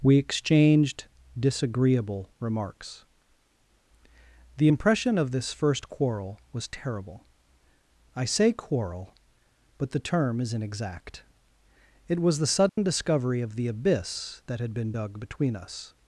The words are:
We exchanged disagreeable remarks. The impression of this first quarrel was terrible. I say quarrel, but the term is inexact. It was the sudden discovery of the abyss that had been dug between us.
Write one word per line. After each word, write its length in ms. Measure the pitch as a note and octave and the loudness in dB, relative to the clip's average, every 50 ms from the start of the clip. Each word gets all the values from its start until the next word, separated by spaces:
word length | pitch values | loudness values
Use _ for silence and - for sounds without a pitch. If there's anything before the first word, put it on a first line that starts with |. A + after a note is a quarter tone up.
| - | 8
We 140 | C3+ C#3 | 8 6
exchanged 840 | C#3 C#3 - - - - - E3 D3+ D3+ D3+ D#3 D3+ D3 C3+ - - - _ _ _ - - - A#2+ | 6 4 0 -8 -6 0 4 6 6 8 8 6 6 4 2 -2 -10 -18 _ _ _ -20 -14 -8 -2
disagreeable 920 | A#2 C#3 C3 - D3 A#2+ A2 B2 C3 C3 C3 B2 G#2+ G2+ G2+ G2 F#2+ _ _ _ | 0 0 0 0 -4 -2 0 2 4 4 4 2 0 -4 -6 -8 -10 _ _ _
remarks. 640 | A#2 A2+ A2 A2 G#2 F#2 - _ - - - - _ _ _ _ _ _ _ _ _ _ _ _ _ _ _ _ _ _ _ _ _ _ _ - - - - - - _ _ | -6 -4 -4 -4 -4 -6 -10 _ -18 -18 -18 -20 _ _ _ _ _ _ _ _ _ _ _ _ _ _ _ _ _ _ _ _ _ _ _ -20 -20 -20 -20 -20 -20 _ _
The 100 | - D#3 | 4 4
impression 540 | D3+ D3+ C3+ - G3+ A3 - - B3+ A3+ F#3 | 4 4 6 4 2 2 4 2 0 2 2
of 140 | D3+ B2+ | 0 0
this 200 | B2+ C3 A#2 - | -2 -4 -4 -6
first 360 | - - D#3 D3 C#3 - - _ | -6 0 0 0 0 0 -6 _
quarrel 500 | - - C#3+ B2+ A2+ G#2 G2 F#2+ G#2+ - _ _ | -4 -2 -2 -2 -2 -4 -8 -10 -12 -14 _ _
was 160 | - A#2+ - - | -10 -10 -10 -10
terrible. 560 | - - - C3 A2+ G2+ F#2+ - - A2+ _ _ _ _ _ _ _ _ _ _ _ _ _ _ _ _ _ _ _ | -14 -10 -8 -8 -8 -8 -10 -12 -18 -20 _ _ _ _ _ _ _ _ _ _ _ _ _ _ _ _ _ _ _
I 120 | B2+ C3 | -6 -4
say 260 | - - - G#3 A#3 | -2 2 4 4 2
quarrel, 640 | A3+ - - - D3+ B2 A2 F2 F2 F2+ F#2 - _ _ _ _ _ _ _ _ _ _ _ _ _ _ | 2 0 -4 -2 -2 -2 -2 -4 -8 -10 -12 -14 _ _ _ _ _ _ _ _ _ _ _ _ _ _
but 140 | C#3 B2+ | -8 -4
the 80 | - C#3+ | -4 -6
term 380 | - - F3 F3 D3 B2 A2+ A#2+ | -4 0 0 0 0 0 0 -2
is 140 | B2 A2+ | -2 -2
inexact. 720 | A#2 A2+ A2 G#2 G#2 G#2 A2+ F#2+ F2+ E2 _ - - - _ _ _ _ _ _ _ _ _ _ _ _ _ _ _ _ _ - | -2 -4 -4 -6 -8 -8 -10 -10 -10 -14 _ -18 -20 -20 _ _ _ _ _ _ _ _ _ _ _ _ _ _ _ _ _ -4
It 120 | F3 E3+ | -2 2
was 200 | E3 F3 D#3+ C#3+ | 2 2 2 2
the 60 | D#3 | 0
sudden 360 | - - - G3 G3 _ A3 | 0 2 2 2 2 _ 0
discovery 580 | G3+ F#3 - - - - D#3+ C#3 B2 B2+ B2 B2 | -2 0 -2 -2 0 0 0 2 2 0 -2 -2
of 160 | A#2+ A2 G#2+ | -4 -4 -4
the 120 | A#2 A#2+ A#2+ | -4 -4 -4
abyss 760 | G#2+ A2 C3 G3 E3+ G#2 F2+ - - - - - - - _ - | -4 -2 0 0 0 0 -2 -8 -10 -12 -12 -14 -16 -16 _ -10
that 120 | B2 A#2 | -6 -6
had 140 | A#2+ A2+ G#2+ | -6 -6 -4
been 180 | A#2 A2+ A2 | -4 -4 -4
dug 300 | G#2+ A2+ G#2+ G2+ G2+ G#2 | -4 -4 -6 -6 -8 -12
between 340 | G#2 - - - D3+ C3 A2+ | -14 -14 -4 -2 -2 -2 -2
us. 400 | F#2+ F2+ - - - - - _ _ _ | -4 -10 -14 -16 -16 -16 -18 _ _ _